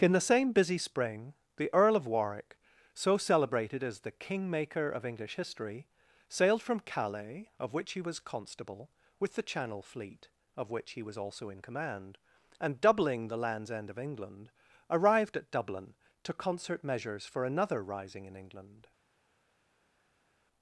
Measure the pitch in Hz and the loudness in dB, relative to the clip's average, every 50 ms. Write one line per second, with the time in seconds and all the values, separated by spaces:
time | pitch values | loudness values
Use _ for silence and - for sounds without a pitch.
0 | 190 180 185 180 - - 233 254 269 262 226 202 185 160 180 165 - - _ 139 | 8 8 6 6 6 6 4 6 6 6 6 4 4 4 2 -2 -4 -4 _ 0
1 | 123 113 107 107 113 135 - _ _ _ _ - 147 - - 180 202 220 220 202 | 0 0 -2 -6 -10 -14 -16 _ _ _ _ -4 -2 4 6 8 8 8 6 4
2 | 139 117 110 113 107 104 104 104 - _ - _ _ _ _ _ _ _ _ - | 2 2 2 2 2 0 -2 -8 -12 _ -20 _ _ _ _ _ _ _ _ -2
3 | - 190 196 202 - - 185 160 143 117 127 117 110 107 - 131 135 123 104 - | 2 2 4 4 4 4 6 6 6 4 2 0 0 0 -4 -4 -4 -4 -6 -6
4 | - 113 - _ - - 190 196 190 185 170 156 156 147 - 165 151 143 - 123 | -10 -12 -10 _ -8 -6 -4 -4 -2 -2 -2 -2 -2 -2 -2 -2 -2 -2 -2 -4
5 | 113 123 117 113 113 - - - 131 - - - 117 104 104 120 151 _ _ _ | -6 -6 -6 -6 -10 -8 -6 -6 -6 -8 -6 -8 -8 -8 -8 -10 -14 _ _ _
6 | _ _ _ _ _ _ - - 180 190 220 226 - - 233 208 - - - 143 | _ _ _ _ _ _ 2 4 6 6 6 2 2 -2 -2 -2 -2 -4 -2 0
7 | 113 104 101 104 104 107 127 185 214 _ _ _ - 113 123 165 - - - 190 | 0 0 -2 -4 -8 -8 -12 -12 -14 _ _ _ -6 -2 -2 -4 -4 -4 -8 -6
8 | 175 175 160 - _ - - 117 101 - - - - - 98 101 127 - _ _ | -6 -6 -8 -8 _ -8 -8 -8 -8 -8 -12 -12 -12 -12 -10 -12 -14 -18 _ _
9 | _ _ _ _ 196 190 - 240 214 - - 160 131 113 107 101 95 - - 123 | _ _ _ _ -4 -2 -2 -6 -6 -4 -4 -4 -4 -4 -6 -8 -10 -12 -10 -10
10 | 107 98 - - - _ _ _ _ _ _ - 123 104 117 113 - - - 123 | -10 -10 -12 -18 -20 _ _ _ _ _ _ -8 -6 -4 -4 -6 -6 -8 -10 -10
11 | 110 107 101 110 101 101 - - 120 104 98 95 - - 120 143 160 147 110 98 | -10 -8 -8 -8 -8 -8 -8 -10 -10 -10 -12 -12 -14 -10 -6 -6 -6 -4 -6 -8
12 | 95 98 98 _ _ _ _ _ _ _ _ _ 170 156 139 123 - 214 220 208 | -10 -14 -16 _ _ _ _ _ _ _ _ _ -2 -2 0 6 6 6 8 8
13 | 170 147 127 113 113 110 113 113 117 117 113 110 107 98 117 110 107 101 98 117 | 4 2 2 0 -2 -4 -2 -2 0 0 -2 -2 -4 -6 -6 -6 -6 -8 -8 -8
14 | 131 147 143 113 98 101 98 98 104 - _ _ _ _ _ _ _ _ 165 165 | -8 -8 -6 -8 -10 -10 -10 -16 -18 -18 _ _ _ _ _ _ _ _ 2 6
15 | 185 208 220 220 214 - - 156 - _ - 127 117 - 98 95 95 107 - _ | 6 8 8 6 2 2 -2 -6 -6 _ -2 -2 0 0 -4 -6 -8 -10 -18 _
16 | _ _ _ _ _ - 165 - - 190 175 175 - - 170 170 - 139 131 113 | _ _ _ _ _ -8 -8 -2 -2 -2 -2 -2 -2 -4 -6 -4 0 -2 -2 0
17 | 104 113 104 101 - - - 135 127 127 139 170 202 202 151 113 98 95 101 98 | -2 -4 -6 -6 -8 -6 -2 0 0 2 2 2 2 2 0 -4 -2 -4 -6 -6
18 | 98 95 - 98 98 95 95 95 95 92 - 98 95 101 104 110 113 _ _ _ | -6 -8 -12 -14 -14 -12 -14 -14 -14 -14 -14 -16 -16 -16 -20 -20 -20 _ _ _
19 | _ _ _ _ _ _ _ _ _ _ _ _ _ _ _ _ _ _ _ _ | _ _ _ _ _ _ _ _ _ _ _ _ _ _ _ _ _ _ _ _
20 | _ _ _ _ _ _ _ _ _ _ _ _ | _ _ _ _ _ _ _ _ _ _ _ _